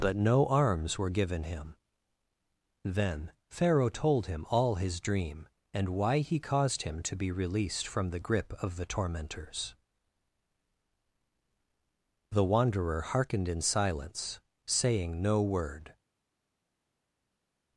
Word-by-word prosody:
But 95 0 +2
no 120 +7 +6
arms 115 - +3
were 95 -3 -1
given 90 -4 -1
him. 80 -1 -9 1.1
Then 90 -5 -2 0.2
Pharaoh 150 -10 +3
told 145 -9 +2
him 80 -4 -7
all 120 0 +3
his 90 -1 -3
dream, 85 -6 -3 0.3
and 95 -1 0
why 105 +10 +2
he 155 +2 0
caused 140 -2 +1
him 80 0 -6
to 85 - -2
be 95 -1 -3
released 95 +1 -1
from 95 -5 -2
the 90 0 -5
grip 100 +1 -1
of 90 -4 -4
the 90 - -5
tormentors. 85 -5 -5 2.6
The 100 -2 +4
Wanderer 95 -7 +2
hearkened 115 -6 -1
in 85 -1 -3
silence, 85 -3 0 0.2
saying 90 -9 +2
no 105 +2 +3
word. 80 -6 -3
95 Hz, 120 wpm, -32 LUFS, 85-115 Hz, 2.6 s, no